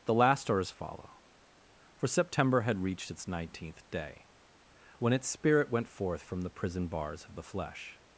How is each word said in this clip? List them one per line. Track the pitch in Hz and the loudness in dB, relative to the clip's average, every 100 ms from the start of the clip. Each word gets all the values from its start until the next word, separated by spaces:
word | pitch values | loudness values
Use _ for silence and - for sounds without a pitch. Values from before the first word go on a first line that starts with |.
The | - | 4
last | 113 123 139 - | 6 6 4 2
are | 98 | 0
as | 90 | 0
follow: | - 78 78 - - - - _ _ - - - | -6 -10 -10 -16 -20 -20 -20 _ _ -20 -20 -20
"For | - 131 | -4 0
September | - 175 - 135 127 | 0 0 2 4 4
had | 113 98 | 2 0
reached | 95 92 - | -2 -2 -8
its | - - | -10 -6
nineteenth | 87 82 - 82 - - | -6 -6 -10 -12 -14 -10
day, | 87 76 - - - - - - - - - | -8 -8 -14 -20 -20 -20 -20 -20 -20 -20 -2
when | 120 | 2
its | 131 - | 2 0
spirit | - 156 151 - | 0 4 4 4
went | 117 113 | -2 -2
forth | - 95 82 | -4 -4 -4
from | - 92 | -6 -6
the | 90 | -6
prison | - 98 90 87 | -4 -4 -2 -2
bars | 82 76 78 | -4 -6 -8
of | - | -12
the | - | -14
flesh. | - 98 78 - - - - | -8 -8 -8 -10 -16 -18 -20